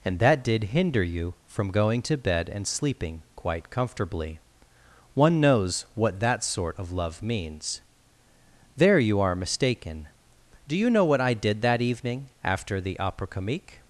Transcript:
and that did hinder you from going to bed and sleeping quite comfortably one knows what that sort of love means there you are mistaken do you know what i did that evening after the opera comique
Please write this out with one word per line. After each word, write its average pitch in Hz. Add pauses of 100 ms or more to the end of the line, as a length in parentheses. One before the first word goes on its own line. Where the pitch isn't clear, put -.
and 92
that 131
did 113
hinder 131
you 85 (120)
from 98
going 107
to 156
bed 87
and 101
sleeping 82 (140)
quite 85
comfortably 85 (760)
one 156
knows 113
what 104
that 117
sort 85
of 90
love 85
means 85 (960)
there 185
you 107
are 95
mistaken 87 (600)
do 147
you 226
know 214
what 143
i 127
did 107
that 120
evening 123 (140)
after 95
the 92
opera 95
comique 107